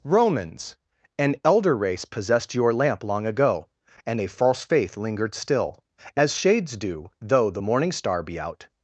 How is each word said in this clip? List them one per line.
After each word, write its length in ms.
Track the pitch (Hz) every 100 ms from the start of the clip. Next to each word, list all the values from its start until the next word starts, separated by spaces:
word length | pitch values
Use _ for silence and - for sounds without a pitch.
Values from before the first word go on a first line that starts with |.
"Romans! 720 | 139 202 233 135 85 - - - _ _ _ -
An 160 | 143 139
elder 320 | - 208 190 120
race 280 | 98 92
possessed 500 | - 117 98 117 -
your 180 | 123 117
lamp 300 | 117 139 104
"Long 240 | 104 104 110
ago, 400 | 110 139 87 78 _ _ -
and 160 | - 113
a 60 |
false 400 | 95 - 127 127
faith 320 | - 160 92 104
lingered 380 | 110 104 110
still, 420 | - - 135 85 - _ _ - -
"As 160 | 147
shades 420 | - 185 226 165
do, 360 | 110 98 80 82 _
though 300 | 107 131 107
the 100 | 95
morning 320 | 101 123 170
star 300 | 175 - 87
be 180 | 82 82
out. 280 | 80 80 - _